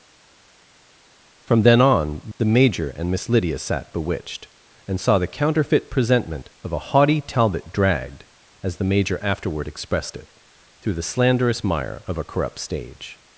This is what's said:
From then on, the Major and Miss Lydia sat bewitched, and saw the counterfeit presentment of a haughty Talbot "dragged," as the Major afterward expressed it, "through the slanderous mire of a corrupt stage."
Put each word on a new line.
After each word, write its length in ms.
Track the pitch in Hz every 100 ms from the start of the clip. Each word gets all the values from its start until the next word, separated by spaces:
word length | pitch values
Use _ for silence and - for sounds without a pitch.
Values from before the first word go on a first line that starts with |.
| _ _ _ _ _ _ _ _ _ _ _ _ _ _
From 180 | - 113
then 200 | 107 120
on, 500 | 135 107 76 76 110 -
the 80 | 110
Major 420 | 117 135 87 73
and 220 | 64 87
Miss 180 | 92 -
Lydia 300 | 117 87 69
sat 340 | - 76 -
bewitched, 560 | 85 78 85 - - - _ _ _ -
and 100 | 95
saw 200 | - 101
the 100 | 90
counterfeit 640 | - 147 156 147 151 -
presentment 580 | - 117 123 - 76 - _
of 100 | -
a 200 | 78 -
haughty 280 | 135 147 156
Talbot 500 | - 131 113 87 -
"dragged," 540 | - 95 78 64 71 - _ _ _
as 160 | 95 85
the 60 |
Major 360 | 95 98 95 90
afterward 460 | 104 95 104 76 71
expressed 480 | - - 85 - -
it, 140 | - _ _ _ _ _
"through 140 | 117
the 80 | 85
slanderous 600 | - - 123 127 123 113
mire 400 | 101 80 57 52 -
of 80 | 80
a 80 |
corrupt 360 | 76 92 67 -
stage." 600 | - 80 62 64 - - _